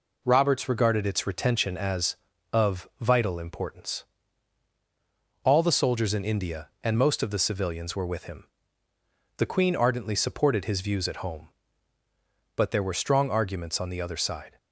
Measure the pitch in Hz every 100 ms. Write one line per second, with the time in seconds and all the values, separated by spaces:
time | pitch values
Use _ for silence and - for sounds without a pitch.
0 | _ _ 127 127 139 135 - 117 117 110
1 | 101 95 - - 123 117 98 87 98 92
2 | 85 - _ _ _ 113 107 92 - _
3 | 117 123 107 85 85 - 90 - - -
4 | - _ _ _ _ _ _ _ _ _
5 | _ _ _ _ 131 147 165 - 131 117
6 | 107 104 95 107 90 80 - _ 113 110
7 | 143 - 107 101 - 98 92 82 85 98
8 | 90 85 - 73 - _ _ _ _ _
9 | _ _ _ - - - 185 175 123 120
10 | 107 101 - - 147 113 92 95 98 101
11 | 90 - 92 80 76 _ _ _ _ _
12 | _ _ _ _ _ - 107 110 95 92
13 | - 139 139 107 104 92 85 - 90 90
14 | 87 82 - 78 - _ _